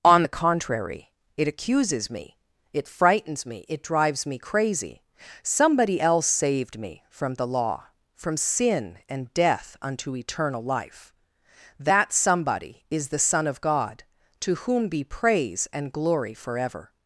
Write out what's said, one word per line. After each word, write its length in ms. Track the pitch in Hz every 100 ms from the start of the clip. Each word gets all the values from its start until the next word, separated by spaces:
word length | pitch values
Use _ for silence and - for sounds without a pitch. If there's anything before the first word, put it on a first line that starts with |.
On 200 | 170 175
the 80 | 170
contrary, 840 | - 165 170 - 117 95 - - _ _ -
it 120 | 151
accuses 600 | - - 269 233 127 104
me, 280 | 110 78 _ _ _ _
it 140 | 147 -
frightens 580 | - 180 208 - 147
me, 200 | 123 110 -
it 160 | 151
drives 420 | - 160 156 139
me 140 | 147 131
crazy. 640 | - 208 220 180 82 - _ _ - -
Somebody 580 | - - 311 277 214 180
else 280 | 165 170 156
saved 520 | - 143 139 123 110
me 240 | 104 78 _
from 260 | - 135
the 120 | 131 123
Law, 380 | 127 113 82 - _ _
from 220 | _ 170 156
sin 600 | - - 240 180 98 90 _
and 240 | 135 123
death 420 | - 170 120 - -
unto 340 | 135 131 143
eternal 480 | 131 - - 151 127
life. 520 | 120 127 85 - - _ _ _ _ _ - _
That 340 | 139 196 214
Somebody 720 | - 202 175 143 95 80 - _
is 180 | 156 139
the 100 | 147
Son 280 | - 170 156
of 160 | 135
God, 420 | 160 147 107 110 - _ _ _
to 160 | - 175
whom 320 | - 247 214
be 140 | 160
praise 640 | 135 - 233 208 120 87 -
and 180 | 143 143
glory 440 | 147 160 160 110
forever. 580 | 110 - 120 127 85 - _